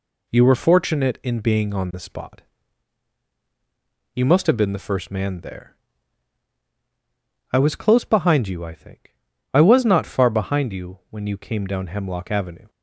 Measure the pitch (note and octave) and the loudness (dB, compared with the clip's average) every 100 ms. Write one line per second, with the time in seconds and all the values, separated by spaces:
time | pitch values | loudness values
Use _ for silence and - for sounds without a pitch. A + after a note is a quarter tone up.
0 | _ _ _ A#2+ B2 B2+ - F3+ - D3+ | _ _ _ 4 4 4 4 2 2 -2
1 | C3+ - B2+ A#2+ A2 A2 G#2 G2+ F#2 F2 | -2 -2 -6 -2 0 0 0 -2 -4 -8
2 | - - E2+ - _ _ _ _ _ _ | -12 -12 -12 -18 _ _ _ _ _ _
3 | _ _ _ _ _ _ _ _ _ _ | _ _ _ _ _ _ _ _ _ _
4 | _ B2+ B2 F#3 - A2+ G2+ G2 - F#2+ | _ -2 2 2 2 0 0 -2 -4 -6
5 | - G2 G2 F#2 D2 - - _ _ _ | -4 -4 -4 -6 -10 -14 -18 _ _ _
6 | _ _ _ _ _ _ _ _ _ _ | _ _ _ _ _ _ _ _ _ _
7 | _ _ _ _ _ C3 D3 - - A#3+ | _ _ _ _ _ 0 0 0 2 2
8 | - G#3 E3 D3+ G#2 F2 E2 D#2+ - F#2 | 2 0 2 2 0 -6 -10 -12 -20 -20
9 | _ _ _ _ _ C#3 E3+ B3+ A#3 F3 | _ _ _ _ _ 4 6 4 4 0
10 | A2 - B2 A2 G2+ D3 C3 G2 F2+ F#2 | 0 0 2 2 -2 -4 -4 -6 -10 -14
11 | _ A2 G#2 G2+ - A2 G2 F#2+ F#2 G2+ | _ -8 -6 -6 -6 -6 -4 -4 -4 -6
12 | G2 F2+ - G#2 F#2 E2 - _ | -6 -6 -4 -4 -4 -12 -20 _